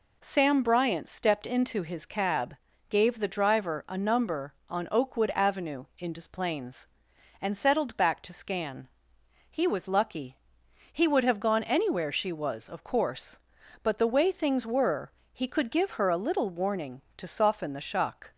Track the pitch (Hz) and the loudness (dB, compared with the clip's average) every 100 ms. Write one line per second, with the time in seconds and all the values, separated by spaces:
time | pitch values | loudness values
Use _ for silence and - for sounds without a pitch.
0 | _ _ - - 277 285 226 233 262 170 | _ _ -2 2 4 4 4 4 4 -2
1 | - - 220 202 - 247 247 220 160 170 | -6 0 2 2 0 0 0 -2 -4 -8
2 | - 214 190 151 123 - _ _ _ 208 | -8 -4 0 0 -2 -8 _ _ _ 2
3 | 226 226 202 - 202 220 190 151 - 190 | 2 2 -4 0 2 2 0 -6 -6 -4
4 | 208 240 220 151 139 _ _ 175 175 226 | 0 0 0 -4 -6 _ _ -6 0 0
5 | 262 - 220 - 196 190 165 135 131 _ | 0 0 0 2 0 0 -6 -8 -10 _
6 | 175 165 - - 180 151 123 - - _ | -8 -8 -12 -4 -4 -4 -8 -14 -20 _
7 | _ _ _ _ 196 202 277 294 269 - | _ _ _ _ -4 2 2 4 0 2
8 | 175 - - 175 - 185 151 131 131 _ | 0 0 -10 -14 -6 -4 -4 -8 -16 _
9 | _ _ _ _ _ - 339 196 190 190 | _ _ _ _ _ -2 0 0 2 2
10 | 220 160 127 - _ _ _ _ - - | 2 -4 -10 -16 _ _ _ _ -14 0
11 | 330 277 247 208 220 220 - 277 427 202 | 4 4 4 2 2 0 2 0 2 0
12 | 151 - 185 160 147 113 - 131 - 247 | -2 -2 -4 -2 -2 -4 -10 -14 -2 0
13 | 151 127 - - _ _ - - 220 208 | 0 -2 -14 -18 _ _ -20 -2 -2 2
14 | 233 262 359 - 302 262 226 247 233 139 | 2 4 2 2 0 0 0 0 2 0
15 | 143 _ _ - 254 - 233 320 381 - | -6 _ _ -6 -2 -2 0 0 0 0
16 | 196 175 233 370 220 170 190 196 143 127 | 0 0 0 -2 -2 -2 -2 -2 -6 -12
17 | _ - 180 - 214 214 156 139 - - | _ -14 -14 2 2 2 -6 -6 -6 -2
18 | 120 - - | -2 -4 -20